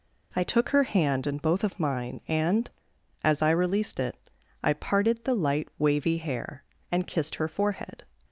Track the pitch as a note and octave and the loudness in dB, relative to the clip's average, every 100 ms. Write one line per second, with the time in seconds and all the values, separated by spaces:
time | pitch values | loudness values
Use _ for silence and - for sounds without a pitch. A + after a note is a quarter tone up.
0 | _ _ _ - F3+ A#3 - C#4+ C4+ G3 | _ _ _ -4 0 0 2 2 4 2
1 | D3 C3+ D3 C#3+ D#3 F3+ G3+ - D3+ B2+ | 2 2 -2 -2 0 0 -2 -2 -2 -2
2 | B2 C3+ - D#3 D#3+ G#3+ A#3+ _ _ _ | -4 -8 -2 0 2 0 -2 _ _ _
3 | _ _ D#3 D3+ D#3 E3 F3+ G3+ G#3+ - | _ _ -2 2 2 2 2 0 -2 -2
4 | B2+ - _ _ _ _ - D3 - G3+ | -4 -6 _ _ _ _ -2 -2 0 2
5 | G#3 A#3 - A#3+ D3 D3 - _ D3 D3 | 2 0 -2 0 2 0 -4 _ 2 2
6 | D#3+ E3 D#3+ B2 - B2 _ _ _ F3+ | 0 -2 -2 -4 -6 -12 _ _ _ -4
7 | F3 - C#3+ - D#3+ - G#3 G3 - - | -2 -2 -2 -4 -4 0 -2 -2 -10 -12
8 | - _ _ | -20 _ _